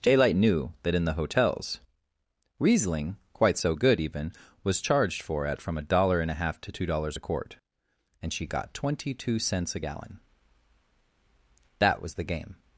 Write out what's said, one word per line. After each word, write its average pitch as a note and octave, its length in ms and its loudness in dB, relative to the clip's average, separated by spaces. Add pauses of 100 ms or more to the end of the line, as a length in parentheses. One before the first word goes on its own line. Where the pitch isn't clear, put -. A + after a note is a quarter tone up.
Daylight B2+ 340 6
knew F#2 380 2 (100)
that E2+ 120 2
in E2+ 100 2
the E2 80 0
hotels, D#2+ 680 0 (800)
Riesling, G2 580 2 (160)
quite G2 240 2
so E2 180 0
good A2+ 240 2
even, D#2 320 -4 (320)
was F#2+ 180 -2
charged C3+ 420 0
for D2 240 -4
at C#2+ 160 -4
from E2 160 -6
a D2+ 40 -4
dollar F2+ 400 4
and E2 100 -2
a D#2 40 -4
half D#2+ 260 -4
to - 100 -12
two - 140 -6
dollars D#2 320 -4
a - 60 -10
quart. - 360 -6 (680)
And E2 100 -6
she - 140 -6
got - 280 -6
twenty C#3+ 400 -4
two A#2 240 -2
cents F#2 360 -2
a - 60 -6
gallon. D2+ 420 -10 (1600)
That G2+ 220 4
was E2 120 -10
the F2+ 100 -6
game. E2+ 320 -8 (220)